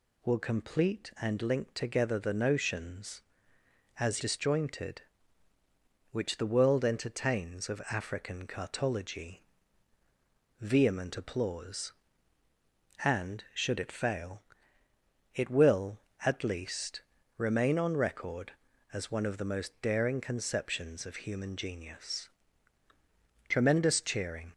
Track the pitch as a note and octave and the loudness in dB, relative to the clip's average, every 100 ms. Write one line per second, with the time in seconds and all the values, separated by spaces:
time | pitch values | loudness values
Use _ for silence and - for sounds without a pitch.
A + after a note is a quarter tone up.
0 | _ _ - A#2+ - A2+ - - F3+ G#3+ | _ _ 0 0 2 -2 0 0 2 0
1 | - - A2+ G#2+ A2+ C3 - - B2 B2 | -12 -4 -2 0 0 0 -2 -6 0 2
2 | A#2+ A2 G#2+ G#2 B2 C#3+ - F2 F2 F#2 | 2 2 0 2 2 2 0 -4 -8 -10
3 | G2+ - _ _ _ _ _ _ _ - | -12 -14 _ _ _ _ _ _ _ -2
4 | A#2+ G#2 A2+ - C#3+ D3+ D3+ - F#2 - | -2 0 -2 -2 0 0 0 -4 -8 -10
5 | - _ _ _ _ _ _ _ _ _ | -20 _ _ _ _ _ _ _ _ _
6 | _ A2+ G#2+ - A2 A#2+ C3 C#3 B2 A#2 | _ -4 -4 -2 2 6 6 6 4 0
7 | A#2 - C3+ A#2 E2+ F2+ - G2+ - G#2+ | -4 -2 0 0 -2 -8 -6 -6 -4 -4
8 | - G2 - F2+ F#2 - F2+ - C3+ A2+ | -4 -8 -6 -10 -8 -8 -8 -2 0 -2
9 | F#2 - E2+ G2 _ _ _ _ _ _ | -4 -10 -12 -16 _ _ _ _ _ _
10 | _ _ _ _ _ _ G#2 C3+ B2+ F#2+ | _ _ _ _ _ _ 2 6 6 4
11 | F2+ G2 - B2 G#2+ E2+ F2+ F#2+ - _ | -4 -8 -6 -2 -2 -4 -10 -10 -10 _
12 | _ _ _ _ _ _ _ _ _ - | _ _ _ _ _ _ _ _ _ -2
13 | D3+ A2+ F2+ G#2 - - - A2+ F2+ - | 0 0 -2 -10 -10 -6 -2 -2 -4 -2
14 | B2 F#2 F2 G2 _ _ _ _ _ _ | -2 -2 -8 -14 _ _ _ _ _ _
15 | _ _ _ - B2 B2+ D3+ F#2+ G2 G#2 | _ _ _ -4 0 8 8 8 0 -8
16 | _ _ C3+ C#3 A#2+ F2+ F#2 - - - | _ _ -2 0 -2 -2 -4 -8 -8 -12
17 | _ _ _ - A2+ A2+ B2 D#3+ E3+ D#3 | _ _ _ -2 2 4 4 4 2 2
18 | A2 - F2+ E2+ F#2+ - _ _ _ G2+ | 0 0 -8 -8 -10 -18 _ _ _ -8
19 | - A2 G#2+ G2 G2 G2 F#2 _ A2+ G#2+ | -2 0 0 -2 -2 -2 -4 _ 0 2
20 | A#2+ C3 - A#2+ - G#2 - - E2 E2 | 2 0 -4 -4 -2 -4 -2 -6 -6 -10
21 | F#2 - - G2 G2 F#2 F#2 F2 D#2+ - | -10 -10 -6 -6 -6 -6 -8 -8 -14 -16
22 | - - - _ _ _ _ _ _ _ | -10 -10 -10 _ _ _ _ _ _ _
23 | _ _ _ _ _ C3+ B2+ D#3+ D#3+ - | _ _ _ _ _ 4 6 6 4 2
24 | - A2+ F2 E2 E2+ | 0 -4 -4 -8 -12